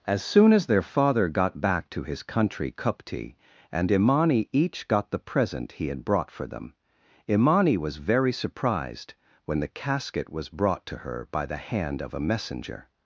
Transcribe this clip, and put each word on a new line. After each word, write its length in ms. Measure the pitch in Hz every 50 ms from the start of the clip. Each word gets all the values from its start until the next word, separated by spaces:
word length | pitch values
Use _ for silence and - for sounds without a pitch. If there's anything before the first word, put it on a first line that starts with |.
| _
As 180 | - 101 101 -
soon 280 | - - 208 214 220
as 140 | 214 208 165
their 160 | - 110 98
father 460 | 87 - - 143 139 143 131 117 98
got 340 | 85 76 98 92 92 - 73
back 280 | 78 98 92 85 - _
to 120 | - 87 67
his 200 | - 85 - -
country 480 | - - 113 110 101 - - 73 65
Kupti 640 | - - - - - - - - - 62 57 57 - _ _ _ _ - - _
and 200 | - 82 90 90
Imani 580 | 101 95 101 120 135 147 165 165 139 113 107 _
each 360 | - 139 165 180 - - -
got 240 | - 110 104 104 _
the 80 | - 92
present 540 | _ - - 143 120 - - 65 60 - -
he 140 | - 85
had 160 | 71 69 65 64
brought 280 | - 101 90 - -
for 160 | - - 67
them. 260 | 57 58 58 57 64 _ _ _ _ _ _ _ _ _ _ _ -
Imani 480 | 104 104 117 147 165 196 196 165 117
was 200 | 87 76 76 73
very 340 | 73 73 87 113 131 135 127
surprised 840 | 123 - - 98 _ - - 123 107 85 67 62 58 - - - - _ _ _ _ _ _
when 140 | - 78 76
the 80 | 73
casket 600 | 71 _ - - 139 139 139 - - - 85 - -
was 180 | - 80 76 -
brought 360 | - 67 101 98 87 - _
to 100 | - 69
her 300 | 58 - 67 60 60 58 _
by 140 | - 76 73
the 120 | 67 78
hand 440 | 73 - - 127 104 85 73 71 65
of 120 | 69 62 -
a 60 | 71
messenger. 680 | 73 82 113 110 - - 67 62 60 - 58 - - _ _ _ _